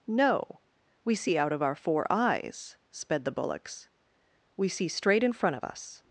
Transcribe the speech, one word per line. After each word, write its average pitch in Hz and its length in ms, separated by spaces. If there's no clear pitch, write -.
"No. 233 540
We 226 100
see 180 220
out 147 160
of 147 100
our 143 140
four 156 340
eyes," - 680
sped 143 360
the 131 80
bullocks. - 560
"We 196 120
see 180 180
straight 202 380
in 247 80
front 170 240
of - 100
us." - 460